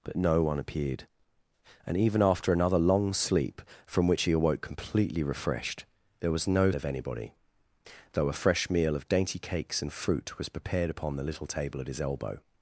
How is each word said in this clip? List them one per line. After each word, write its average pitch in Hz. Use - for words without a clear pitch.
But -
no 82
one 76
appeared, 69
and 85
even 104
after 95
another 87
long 98
sleep, -
from 87
which 87
he 87
awoke 80
completely 85
refreshed, -
there 85
was 80
no 95
of 71
anybody, 64
though 73
a 71
fresh -
meal 80
of -
dainty 95
cakes -
and 73
fruit -
was 78
prepared 87
upon 76
the 69
little 78
table 69
at 64
his 67
elbow. 57